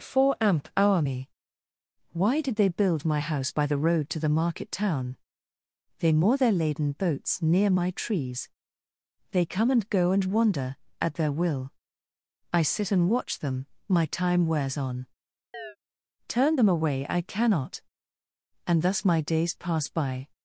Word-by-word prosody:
Four 270 +1 +2
amp 190 -9 +2
hour 200 -4 +4
me, 130 -2 -3 0.8
why 210 - +1
did 265 -6 -3
they 205 -2 +3
build 170 -4 0
my 155 -2 +1
house 145 -3 -2
by 150 - 0
the 145 -1 -1
road 160 -1 +1
to 160 - -2
the 155 0 0
market 165 +3 -1
town? 140 -11 -2 0.8
They 165 -1 +3
moor 190 - +4
their 255 -4 +3
laden 155 -5 0
boats 165 +1 -2
near 180 +5 +3
my 180 0 +1
trees. 135 - -4 0.8
They 180 -2 +1
come 225 +9 +1
and 230 -5 +1
go 180 -3 +2
and 195 +1 +2
wander 185 - 0 0.2
at 165 - -1
their 155 -3 0
will. 145 -5 -2 0.8
I 175 - +4
sit 195 +6 0
and 180 -3 +3
watch 245 +3 -1
them; 130 -2 -4 0.2
my 170 -4 +3
time 175 +2 +1
wears 150 -4 -1
on. 130 -2 -4 1.2
Turn 285 +6 +2
them 240 -8 +5
away 155 -6 0
I 175 - 0
cannot. 195 - -1 0.9
And 170 -2 +2
thus 185 +3 0
my 165 -3 +3
days 165 +3 0
pass 160 -4 -2
by. 135 -4 -4
170 Hz, 160 wpm, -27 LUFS, 150-195 Hz, 1.2 s, them